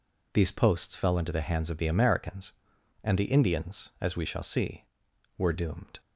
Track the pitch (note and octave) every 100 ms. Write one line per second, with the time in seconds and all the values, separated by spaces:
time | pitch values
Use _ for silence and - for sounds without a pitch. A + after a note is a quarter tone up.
0 | _ _ _ G#2 F#2+ - A2+ E2+ - -
1 | F#2 F2+ E2 D#2+ D#2 E2 D#2+ E2 D#2+ F2
2 | A#2+ - - G2 - _ _ _ _ _
3 | A2 F#2+ G2+ C#3 G#2+ D#2+ E2 - - _
4 | F#2 - D#2+ E2+ - C3+ G2 - _ _
5 | _ _ _ - F2+ D#2 E2 - - -
6 | _